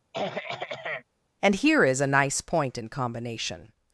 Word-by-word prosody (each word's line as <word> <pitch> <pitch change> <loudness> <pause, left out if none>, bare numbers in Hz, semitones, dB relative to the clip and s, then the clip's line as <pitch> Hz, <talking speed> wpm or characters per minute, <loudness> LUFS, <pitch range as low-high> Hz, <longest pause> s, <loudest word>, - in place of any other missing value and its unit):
And 200 0 +5
here 300 +7 +6
is 130 +2 +2
a 140 - +2
nice 140 0 +3
point 140 -8 -2
in 110 -2 -9
combination. 120 -3 -6
135 Hz, 120 wpm, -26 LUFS, 120-155 Hz, -, here